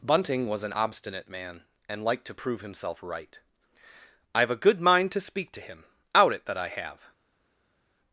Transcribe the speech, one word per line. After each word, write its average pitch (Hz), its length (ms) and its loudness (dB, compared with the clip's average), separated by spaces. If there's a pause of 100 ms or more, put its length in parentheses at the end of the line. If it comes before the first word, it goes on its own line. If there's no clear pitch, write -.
Bunting 127 460 2
was 104 160 -2
an 101 80 -6
obstinate 107 580 -4
man, 92 360 -12 (240)
and 107 160 -8
liked 117 240 -2
to 110 60 -12
prove 117 280 -6
himself 98 400 -10
right. 82 380 -12 (920)
"I've 120 180 4
a 120 40 2
good 190 240 4
mind 180 320 4
to 208 80 -2
speak - 320 -8
to - 80 -14
him - 260 -18 (280)
out 185 180 8
it, - 140 -6
that 95 120 -4
I 90 120 -4
have! - 380 -10 (1040)